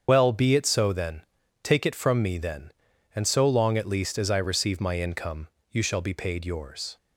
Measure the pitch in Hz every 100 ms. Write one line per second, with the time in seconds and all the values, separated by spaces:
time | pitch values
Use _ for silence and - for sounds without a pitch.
0 | - 135 127 113 127 139 - - 104 90
1 | 82 80 _ _ _ _ - 151 165 -
2 | 135 123 101 90 85 73 76 _ _ _
3 | _ - 107 135 139 123 113 110 98 98
4 | 95 - 98 98 95 90 104 92 92 87
5 | 87 85 87 78 78 _ _ 117 107 95
6 | 92 90 98 87 85 85 69 - - -
7 | _